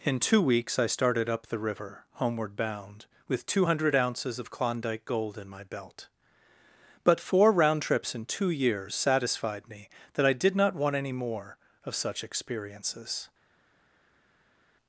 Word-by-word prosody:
In 135 -4 0
two 220 - +5
weeks 120 -5 +2
I 120 - +3
started 115 -1 +1
up 115 0 -3
the 115 0 -5
river, 105 -2 -7
homeward 115 -5 -3
bound, 105 -1 -6 0.2
with 130 -4 -3
two 190 -3 +2
hundred 155 -4 +3
ounces 125 -1 -1
of 120 - -8
Klondike 115 -3 -3
gold 110 -4 -3
in 100 -2 -11
my 95 +1 -14
belt. - - -13 1.0
But 175 -1 +6
four 200 +4 +6
round 155 -5 +4
trips - - 0
in 115 -2 -7
two 190 - -1
years 115 - -1
satisfied 120 -6 0
me 105 -3 -17 0.2
that 140 - +1
I 135 - +7
did 190 +9 +2
not 200 0 +3
want 145 0 0
any 140 -1 -2
more 115 -5 -6 0.3
of - - -4
such - - -3
experiences. 105 -3 -6
120 Hz, 155 wpm, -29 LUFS, 110-140 Hz, 1.0 s, I